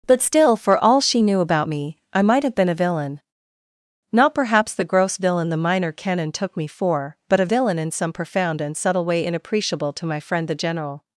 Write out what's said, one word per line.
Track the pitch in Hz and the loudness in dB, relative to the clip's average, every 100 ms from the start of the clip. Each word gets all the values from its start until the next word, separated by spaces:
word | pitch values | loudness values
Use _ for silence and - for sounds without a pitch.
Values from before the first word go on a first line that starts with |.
| - | 2
But | 254 | 2
still, | - 311 311 | 4 4 4
for | 220 - 190 | 4 2 4
all | 214 269 | 4 4
she | - 240 | 2 2
knew | 208 196 | 2 2
about | 170 160 156 | 2 0 0
me, | 147 147 - _ | -4 -6 -10 _
I | 190 | 0
might | 202 254 | 2 2
have | 285 | 0
been | 233 180 | 0 0
a | |
villain. | 165 180 165 143 147 _ _ _ _ _ _ _ _ _ | 2 -2 -2 -6 -10 _ _ _ _ _ _ _ _ _
Not | 220 294 | 2 4
perhaps | 294 240 220 220 | 2 2 2 2
the | - | -4
gross | 175 185 190 - | 0 2 2 0
villain | 185 175 165 | 0 0 -2
the | 160 | -2
Minor | 165 190 170 | 0 0 -2
Canon | 156 196 180 156 | -4 -4 -2 -4
took | - 190 - | -6 -6 -6
me | 151 | -8
for, | - 185 151 139 _ _ | -4 -2 -2 -4 _ _
but | 190 | 2
a | |
villain | 180 233 240 165 | 4 2 0 -2
in | 160 | -4
some | - 165 | -4 -6
profound | 160 165 196 180 156 | -6 -4 -2 -2 -4
and | 147 156 | -6 -4
subtle | 190 185 | -2 0
way | 170 170 | 0 -2
inappreciable | 165 165 - 214 - 156 147 | -2 -6 -4 -4 -2 -4 -6
to | - 165 | -6 -6
my | 151 | -6
friend | - 175 160 | -4 -4 -4
the | |
General. | 151 170 165 147 143 _ _ | -4 -4 -6 -8 -10 _ _